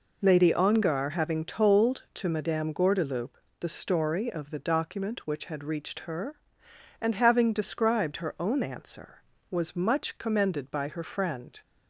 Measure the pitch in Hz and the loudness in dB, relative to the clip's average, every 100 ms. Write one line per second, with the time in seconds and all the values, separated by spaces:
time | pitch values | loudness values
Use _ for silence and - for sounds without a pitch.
0 | _ _ 196 180 175 - 196 220 190 139 | _ _ 4 6 6 6 4 4 2 0
1 | 139 165 156 160 160 - 214 202 233 262 | -2 -2 -2 -2 -4 2 6 6 4 0
2 | - - 180 160 156 156 156 151 185 196 | -10 -6 -2 0 0 -2 -2 0 2 2
3 | 143 127 120 _ _ _ 170 - - 175 | 0 -4 -6 _ _ _ -8 -6 -2 0
4 | 156 170 240 156 143 147 147 165 160 202 | 0 -2 -4 -6 -8 -6 0 0 0 -6
5 | 190 240 - 147 - 156 143 156 151 - | -6 -6 -6 -6 -6 -8 -6 -6 -6 -12
6 | - 165 240 311 _ _ - - - _ | -8 -8 -8 -10 _ _ -20 -20 -20 _
7 | 226 196 240 240 233 214 196 - 220 233 | -4 4 4 6 2 0 -4 0 0 2
8 | 156 - 170 - 175 277 139 127 - - | -2 -4 -8 -4 -2 -2 -2 -6 -12 -16
9 | - - _ _ _ 180 165 175 190 285 | -16 -20 _ _ _ -4 -2 -2 0 0
10 | - - 233 214 196 160 131 147 143 170 | -2 -8 -2 2 2 0 -4 -6 -4 -6
11 | 165 - 185 127 135 - _ _ | -8 -2 -2 -2 -8 -20 _ _